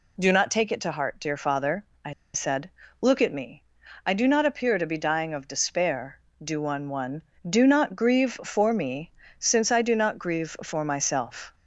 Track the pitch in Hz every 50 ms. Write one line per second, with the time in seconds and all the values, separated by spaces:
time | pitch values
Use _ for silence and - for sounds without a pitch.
0 | _ _ _ - 185 190 185 190 202 - - 220 226 214 240 220 - 175 147 151
1 | 139 123 - - - 151 143 139 - 147 139 135 139 143 165 202 - _ _ _
2 | _ 147 147 _ _ _ - - - 151 135 139 143 - _ _ - - _ _
3 | - 247 269 269 254 - - 143 127 113 143 147 _ _ _ _ _ - - -
4 | _ 180 196 196 247 269 294 294 302 294 285 - 247 247 214 180 170 156 165 156
5 | 160 156 156 160 160 160 156 143 135 - 139 - - - _ 175 180 175 139 127
6 | 123 135 143 _ _ _ _ _ 156 151 156 151 151 147 143 143 147 143 139 135
7 | 131 127 139 160 _ _ _ _ - 175 170 226 254 269 285 294 294 - 190 185
8 | 220 240 247 254 269 240 - - - - - 208 208 220 233 208 151 131 127 143
9 | 170 - _ - - - - _ - - - 226 220 - 247 233 233 233 226 220
10 | 214 214 - 175 - 175 165 165 160 151 - - 175 - - 156 151 151 143 143
11 | 143 - 151 135 120 120 - - - - _ _ _